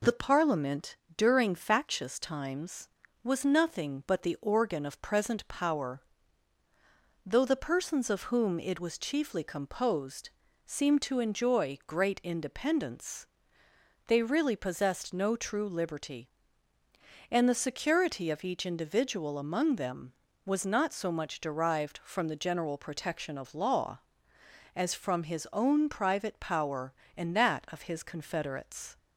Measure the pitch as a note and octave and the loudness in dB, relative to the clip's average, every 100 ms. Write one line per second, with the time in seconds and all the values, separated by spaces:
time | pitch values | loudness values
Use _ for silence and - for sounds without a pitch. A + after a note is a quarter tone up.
0 | A3+ A#3+ - C#4+ D#4+ F3+ C#3 C#3+ - - | 2 0 4 6 6 4 0 -4 -6 -18
1 | _ - A3 C4 A3 F3 - A3 - - | _ 2 4 6 4 0 2 2 2 -6
2 | B2+ - - D3+ C#3 C3+ E3+ - - _ | -6 -8 -8 -6 -6 -6 -8 -12 -16 _
3 | _ _ A#3 C4 C#4 D4 E4 - D3 C3+ | _ _ -2 2 4 6 4 0 -4 -6
4 | - F#3+ F3 - A3 G#3+ A3+ D#3 C#3+ - | 0 0 2 -2 2 2 2 0 -4 -6
5 | - G#3 G#3 A3 - - F3 D#3 B2+ C3 | 0 0 0 -4 -6 -4 0 0 -2 -6
6 | _ _ _ _ _ _ _ _ _ _ | _ _ _ _ _ _ _ _ _ _
7 | _ _ F#3 A3+ C4 C4+ - F4+ - D4 | _ _ 2 4 4 2 2 0 2 -2
8 | A#3 G3+ - A#3+ G#3+ E3+ - E3+ E3+ - | 0 -2 0 2 2 0 -2 -4 -6 -6
9 | - C#4+ D4 F3 - D3 C#3+ - B3 E3 | -4 -2 -2 -4 -6 -8 -8 -2 0 0
10 | C3+ - - _ _ _ - - C#4+ D4 | -2 -12 -16 _ _ _ -12 0 4 4
11 | - C4 A3+ G3+ A#3+ A#3+ C#3 C#3 - D#3+ | 4 0 0 0 2 4 2 -4 -6 0
12 | G3 F#3+ F3 E3+ D#3+ - C#4 D#4+ D3 B2 | 2 0 -4 -4 -4 -4 0 0 -2 -8
13 | - - - _ _ _ _ _ _ _ | -12 -14 -16 _ _ _ _ _ _ _
14 | - A#3 A3+ D4+ D4 G3+ G3 F3 G3 F3+ | 2 2 4 2 2 0 -4 0 0 0
15 | - F3+ G3+ A#3 - G#3 G#3 E3+ E3 D3 | -6 0 0 0 -2 -4 -2 -2 -2 -4
16 | - B2+ B2 _ _ _ _ _ _ _ | -10 -12 -14 _ _ _ _ _ _ _
17 | - - - A#3+ B3 B3 C4 - D4 E4+ | -20 -20 0 4 4 4 -2 -2 2 4
18 | F4+ - E3+ D3+ F#3 F3 F#3 E3+ D#3 G3+ | 4 0 -2 -2 -4 -4 -4 -4 0 0
19 | C4 F#3 D3+ D3 C#3+ F#3 D#4+ A3 B2+ C#3 | 0 -2 -4 -4 -4 0 2 2 -2 -6
20 | B2+ _ _ _ - F#3+ F#3+ A3+ D#4+ - | -14 _ _ _ -4 -2 0 0 0 -2
21 | F#3 E3 D#3 - D#3+ D3+ E3 D#3 D3 - | -2 -2 -4 -6 -6 0 0 0 -2 -8
22 | - - E3 D#3 F3+ F3 D#3+ C#3+ - C#3+ | -10 -4 -4 -2 -2 -2 -2 -6 -8 -6
23 | F#3 - - C#3+ C3 D3+ G#3+ A3+ - G2 | -6 -6 -8 -8 -10 -4 0 0 0 -8
24 | _ _ _ _ - - - - F3+ - | _ _ _ _ -20 -20 -12 -4 -2 -2
25 | - F3 D#3+ E3 - - B3+ D4 D4+ - | 0 -2 -2 -6 -4 0 4 4 2 2
26 | F#3+ G3 G#3+ - - E3 D3 C3+ C3 _ | 0 2 -2 -6 -2 0 0 -2 -6 _
27 | - - E3+ F#3 A#3+ D3+ - D#3+ - E3 | -20 -6 -2 4 4 2 -6 -14 -8 -8
28 | - E3+ - E3 C#3+ C3+ - - - - | -8 -10 -4 -4 -4 -6 -10 -14 -14 -18
29 | _ | _